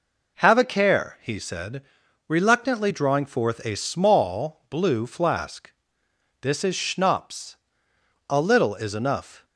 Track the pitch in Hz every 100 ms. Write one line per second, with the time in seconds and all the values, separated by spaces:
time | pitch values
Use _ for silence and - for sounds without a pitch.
0 | _ _ _ - 180 226 247 202 202 131
1 | - - - 101 - 87 95 135 _ _
2 | _ _ _ 160 202 233 269 233 208 -
3 | 143 143 139 131 117 113 117 101 - 170
4 | 202 190 95 95 156 _ _ 147 185 117
5 | 120 - 170 113 76 - - _ _ _
6 | _ _ _ _ 135 143 196 180 - -
7 | 185 127 _ - - - _ _ _ _
8 | _ _ - 139 175 240 127 98 107 104
9 | 131 110 - - _